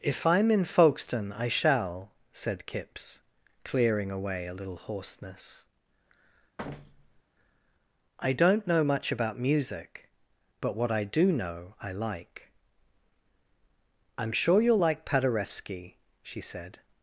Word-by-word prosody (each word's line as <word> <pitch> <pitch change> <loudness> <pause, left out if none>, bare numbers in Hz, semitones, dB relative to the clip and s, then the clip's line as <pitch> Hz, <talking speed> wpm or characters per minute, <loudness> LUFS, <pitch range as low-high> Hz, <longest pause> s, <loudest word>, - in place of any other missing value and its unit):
"If 145 0 -2
I'm 185 +7 +5
in 210 -4 +4
Folkestone 135 - +4
I 115 +4 -4
shall," 105 - +1 0.2
said - - -5
Kipps, - - -10 0.4
clearing 110 -6 +1
away 95 -2 -5
a 90 - -8
little 95 -1 -9
hoarseness. 95 0 -11 2.6
"I 130 - +1
don't 180 - +3
know 165 -2 +4
much 140 -1 0
about 115 -5 -2
music, 135 +2 -2 0.5
but - - -3
what 120 -1 0
I 110 -1 0
do 165 - +3
know 90 - -6
I 100 - -7
like." 100 -3 -8 1.7
"I'm 110 -1 -3
sure 175 - +4
you'll 235 -1 +5
like 160 -4 +1
Paderewski," 105 - -2 0.3
she - - -10
said. - - -9
115 Hz, 115 wpm, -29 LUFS, 100-155 Hz, 2.6 s, I'm